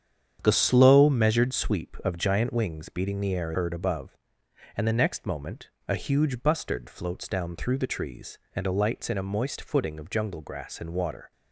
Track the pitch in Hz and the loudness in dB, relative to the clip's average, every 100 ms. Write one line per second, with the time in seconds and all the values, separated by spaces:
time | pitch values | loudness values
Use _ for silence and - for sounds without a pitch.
0 | _ _ _ _ 113 - - 123 127 139 | _ _ _ _ 2 2 4 8 10 10
1 | 147 127 110 113 123 - - 98 76 - | 8 4 4 4 2 0 0 0 -2 -4
2 | - 85 98 101 117 117 98 78 - - | -4 -2 0 2 0 0 -2 -4 -8 -4
3 | 95 101 101 92 82 82 87 85 92 78 | -2 0 0 0 0 -2 -2 0 -2 -2
4 | 67 _ _ _ _ _ - - 110 113 | -6 _ _ _ _ _ -10 -4 0 2
5 | 156 - 101 78 73 123 - _ - 98 | 0 -2 -4 -4 -6 -10 -14 _ -4 -4
6 | - 139 151 123 151 160 - 64 60 - | 0 0 0 0 0 0 -4 -6 -6 -6
7 | 87 90 - 95 87 85 - 135 135 - | -6 -6 -4 -4 -4 -4 -2 -2 -2 -4
8 | 76 58 - - _ - 92 95 104 - | -6 -8 -16 -20 _ -4 -2 0 0 -2
9 | - 101 98 101 135 - - 147 82 78 | -4 -4 -2 -2 -2 -6 -2 -2 -2 -8
10 | 78 110 107 82 76 71 67 - 82 90 | -4 -4 -4 -6 -10 -12 -12 -10 -6 -2
11 | 85 58 - _ _ | -4 -6 -16 _ _